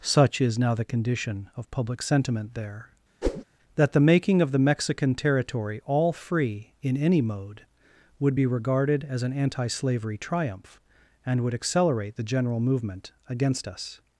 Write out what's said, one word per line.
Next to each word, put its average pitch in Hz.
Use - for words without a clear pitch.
Such -
is 117
now 120
the 113
condition 113
of 117
public 120
sentiment 120
there, 107
that 147
the 147
making 175
of 139
the 139
Mexican 139
territory 123
all 156
free, 117
in 131
any 151
mode, 104
would 139
be 135
regarded 135
as 127
an 127
anti 135
slavery 110
triumph, 131
and 127
would 120
accelerate 120
the 117
general 120
movement 110
against 127
us. -